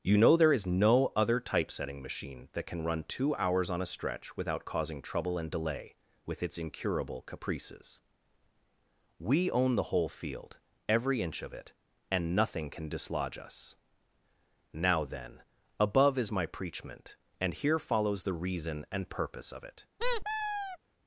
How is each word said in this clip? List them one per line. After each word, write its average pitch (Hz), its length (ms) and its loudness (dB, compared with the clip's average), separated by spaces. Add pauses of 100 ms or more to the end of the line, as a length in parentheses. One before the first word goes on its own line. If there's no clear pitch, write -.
You 101 140 6
know 120 180 8
there 160 180 6
is 107 120 0
no 107 500 6
other 107 240 4
typesetting 71 600 -2
machine 65 520 -10
that 85 120 -4
can 85 180 -4
run 82 240 0
two 139 280 -2
hours 92 340 0
on 90 140 -2
a 85 80 -4
stretch - 440 -6
without 87 300 -4
causing 78 340 -2
trouble 87 380 -2
and 82 140 -4
delay 78 420 -4 (320)
with 82 160 -4
its 87 160 -2
incurable 78 640 -4
caprices. - 800 -8 (1200)
We 143 320 2
own 127 240 4
the 101 160 0
whole 87 180 4
field - 480 -8 (320)
every 120 320 2
inch 82 220 -4
of 65 100 -10
it - 200 -12 (360)
and 87 260 2
nothing 85 360 0
can 80 180 -6
dislodge 76 480 -4
us. - 380 -14 (1000)
Now 85 320 2
then, 65 360 -12 (380)
above 131 380 6
is 110 140 0
my 95 140 2
preachment, - 680 -10 (240)
and 92 140 0
here 151 260 0
follows 107 440 0
the 95 100 0
reason 82 580 -2
and 95 160 -4
purpose - 440 -6
of 65 120 -12
it. - 220 -16 (1200)